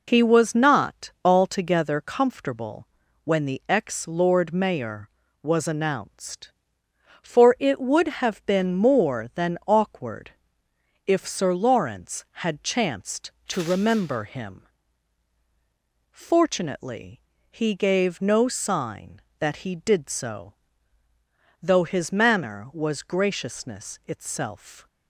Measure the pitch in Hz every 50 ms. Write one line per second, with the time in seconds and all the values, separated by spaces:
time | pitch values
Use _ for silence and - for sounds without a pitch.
0 | _ - 240 233 233 220 233 233 233 - - 233 254 294 277 180 127 - _ _
1 | - - _ _ _ 180 185 185 190 - - 202 180 160 180 170 160 151 147 147
2 | _ - - - 277 262 - - - - 120 113 117 107 110 - - _ _ _
3 | _ _ _ _ _ 156 160 156 147 139 131 - _ - 180 214 _ - - -
4 | - 170 165 165 180 180 180 180 175 160 165 180 190 190 180 147 120 110 107 104
5 | 104 _ _ _ _ _ _ _ - 143 165 165 147 170 156 151 156 156 143 117
6 | 98 - _ _ - - - _ - - _ _ _ _ _ _ _ _ _ _
7 | _ _ - _ _ - - 240 240 240 247 _ 277 277 277 - 262 240 277 320
8 | 349 311 - - 262 226 202 - _ - 202 190 185 185 180 185 208 254 285 262
9 | 175 143 127 113 110 120 _ 170 170 175 175 170 _ - 208 220 208 - - -
10 | 135 117 104 - - - _ _ _ _ _ _ _ _ _ _ _ _ _ _
11 | _ - 190 185 - - - - 196 185 180 180 202 247 262 233 165 120 104 92
12 | 87 - - - - _ _ - - 175 151 147 - - - 247 226 170 117 -
13 | - - - - - - _ _ _ - - 196 165 160 180 185 202 226 226 220
14 | 185 143 135 113 107 - - 131 113 98 92 95 _ _ _ _ _ _ _ _
15 | _ _ _ _ _ _ _ _ _ _ _ _ _ _ _ _ _ _ _ _
16 | _ _ _ - - - 339 339 339 - - - 185 147 123 - - 127 117 -
17 | 104 90 110 _ _ _ _ _ _ _ _ - 226 220 208 - 208 196 190 190
18 | 185 185 170 - 196 202 208 220 247 254 - - - - 196 156 131 113 101 92
19 | 90 - 87 - _ _ _ _ 156 151 143 - - 190 185 165 _ - 214 175
20 | 131 - - - - 117 107 101 87 101 _ _ _ _ _ _ _ _ _ _
21 | _ _ _ _ _ _ _ _ _ _ _ _ - 170 185 185 170 - - 185
22 | 165 - 190 196 220 240 226 190 143 110 101 101 101 131 165 165 151 151 147 -
23 | - - 175 180 202 202 - - - 123 - - - 131 104 92 - - - -
24 | _ - - _ - - - - 143 110 92 - - - - - - _ _ _
25 | _